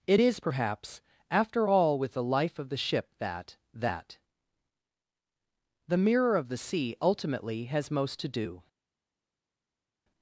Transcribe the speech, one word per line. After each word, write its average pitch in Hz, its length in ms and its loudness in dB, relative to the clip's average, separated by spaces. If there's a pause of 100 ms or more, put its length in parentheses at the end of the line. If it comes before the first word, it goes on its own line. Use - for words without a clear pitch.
It 202 120 6
is, 240 220 4
perhaps, 123 640 -4 (280)
after 220 380 0
all, 170 300 4
with 131 160 -2
the 123 100 -2
life 135 340 0
of 139 120 -10
the 139 60 -4
ship - 420 -2
that 90 380 -8 (180)
that 107 460 -6 (1700)
The 175 100 2
Mirror 226 380 4
of 131 140 -2
the 123 80 -4
Sea, 127 440 -4
ultimately, 123 640 -2
has 143 260 -4
most 139 300 -4
to 160 100 -8
do. 90 340 -6 (1600)